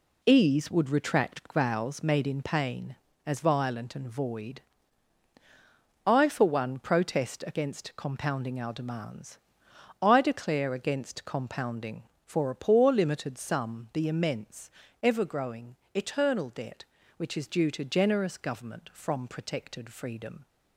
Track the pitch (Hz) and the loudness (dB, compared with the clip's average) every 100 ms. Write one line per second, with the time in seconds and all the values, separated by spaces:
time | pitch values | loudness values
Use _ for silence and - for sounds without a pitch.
0 | _ _ - 269 165 139 - 175 135 143 | _ _ 6 8 8 4 2 0 2 0
1 | - 151 - - - 156 127 110 120 143 | 2 0 0 -6 -4 0 0 0 -4 -2
2 | 160 147 139 139 - 156 135 123 123 131 | 0 2 0 -4 -2 -2 -2 -6 -10 -14
3 | _ _ - 143 165 143 131 117 120 143 | _ _ -6 0 2 2 0 -4 -8 -10
4 | 131 117 131 113 107 135 _ _ _ _ | -8 -4 -4 -4 -8 -12 _ _ _ _
5 | _ _ _ _ _ - _ _ _ _ | _ _ _ _ _ -20 _ _ _ _
6 | - 247 294 - 196 143 127 131 - 175 | 4 6 4 4 4 4 0 -4 2 2
7 | 180 147 120 - 180 - 143 - - - | 4 0 -2 -6 -6 -2 -4 -6 -14 -8
8 | 147 135 151 135 127 127 117 117 123 120 | -6 -2 -2 -2 -4 -4 -6 -6 -8 -8
9 | 117 131 - - _ _ _ - - - | -10 -14 -16 -20 _ _ _ -20 -20 0
10 | 196 247 285 277 - 147 139 127 151 139 | 6 6 4 -2 -2 -2 -2 -2 -2 -4
11 | 117 - - 139 127 - 123 117 110 117 | -6 -14 -6 -6 -4 -4 -4 -6 -8 -10
12 | - _ _ 165 135 - - 220 262 247 | -16 _ _ -2 -2 -2 4 6 8 6
13 | 156 147 143 127 - 151 113 113 113 160 | 2 0 -6 -10 -4 -2 -2 -8 -6 -2
14 | 156 160 170 117 - - - - - _ | 0 0 0 -2 -8 -18 -20 -20 -20 _
15 | 233 226 185 147 127 113 120 123 _ 196 | 0 2 -2 -4 -6 -8 -16 -20 _ -6
16 | 196 - 285 240 131 - 113 - - _ | -4 0 0 0 -4 -8 -12 -14 -20 _
17 | _ _ 165 160 139 175 156 - 139 180 | _ _ -6 -6 -2 0 0 0 -2 2
18 | 202 208 190 - 147 117 117 113 - - | 2 2 -2 -6 -8 -8 -10 -14 -16 -10
19 | - 139 123 - - 151 - - 117 - | -4 -4 -4 -10 -8 -8 -8 -14 -14 -10
20 | 131 113 110 120 - _ _ | -10 -8 -12 -14 -20 _ _